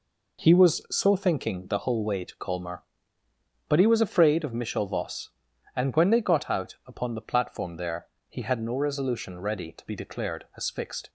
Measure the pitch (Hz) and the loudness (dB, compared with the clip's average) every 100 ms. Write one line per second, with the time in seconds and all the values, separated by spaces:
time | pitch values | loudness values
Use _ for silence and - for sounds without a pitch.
0 | _ _ _ - 160 175 180 - - - | _ _ _ 2 6 8 6 4 -6 0
1 | 196 202 190 151 117 92 92 101 - 117 | 2 2 0 0 -2 -6 -4 -4 -2 -2
2 | 107 98 90 - - 92 90 90 _ _ | -2 -4 -6 -10 -4 -4 -4 -10 _ _
3 | _ _ _ _ _ _ _ 151 214 220 | _ _ _ _ _ _ _ 4 4 4
4 | 226 - 156 156 139 117 120 113 98 92 | 2 4 4 4 -2 -4 -4 -2 -2 -2
5 | - - - _ _ _ _ - 135 143 | -4 -10 -14 _ _ _ _ -2 0 2
6 | 180 226 214 160 - 101 95 - - - | 4 2 2 0 0 -4 -4 -12 -18 -6
7 | 123 110 - 123 120 - 90 85 87 85 | -4 -6 -2 -2 -2 -6 -6 -4 -4 -4
8 | - _ _ - 107 120 113 127 147 139 | -8 _ _ -10 -4 -2 -2 -2 -2 -2
9 | 131 117 - 90 101 101 82 - - 101 | -2 -2 -6 -6 -4 -4 -6 -10 -8 -8
10 | 98 - 104 82 - - - - - - | -6 -4 -4 -6 -10 -10 -8 -6 -8 -10
11 | - | -14